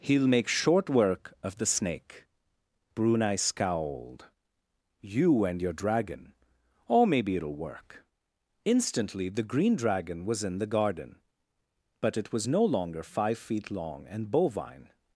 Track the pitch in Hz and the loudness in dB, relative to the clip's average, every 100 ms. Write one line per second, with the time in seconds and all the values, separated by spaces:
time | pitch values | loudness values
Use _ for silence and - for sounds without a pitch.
0 | - 139 131 123 110 - - 180 185 131 | 2 4 6 4 2 0 4 2 4 4
1 | 98 90 - _ 98 - 110 - 95 76 | 4 2 -6 _ -10 -4 -2 0 -2 -4
2 | _ - _ _ _ _ _ _ _ - | _ -20 _ _ _ _ _ _ _ -2
3 | 113 113 107 98 - - 95 85 78 67 | 2 2 2 0 -2 -2 -2 0 -4 -8
4 | 62 64 - _ _ _ _ _ _ _ | -12 -18 -20 _ _ _ _ _ _ _
5 | 101 110 175 127 95 90 90 80 101 113 | -6 2 4 4 2 0 -4 -2 0 0
6 | 95 67 - _ _ _ _ _ - 233 | -2 -10 -16 _ _ _ _ _ 2 4
7 | 233 135 101 92 78 73 78 - _ - | 6 4 2 -2 -2 -6 -8 -10 _ -20
8 | _ _ _ _ _ _ - 247 233 - | _ _ _ _ _ _ 2 2 2 -2
9 | 104 98 92 104 110 127 214 196 117 95 | -4 -4 -4 -2 -2 0 2 2 2 0
10 | 87 85 92 110 101 92 107 107 107 82 | -4 -6 -4 -4 -2 -4 -2 0 0 -2
11 | 64 - _ _ _ _ _ _ _ _ | -12 -18 _ _ _ _ _ _ _ _
12 | 113 110 101 117 110 170 226 110 87 82 | -2 0 -4 -4 0 2 2 0 -2 -8
13 | 82 - 107 113 - 107 - 98 82 71 | -6 -2 -2 -2 -4 -6 -4 -8 -6 -10
14 | 78 104 107 139 175 101 71 65 120 _ | -12 -10 -2 0 0 -2 -10 -16 -20 _
15 | _ | _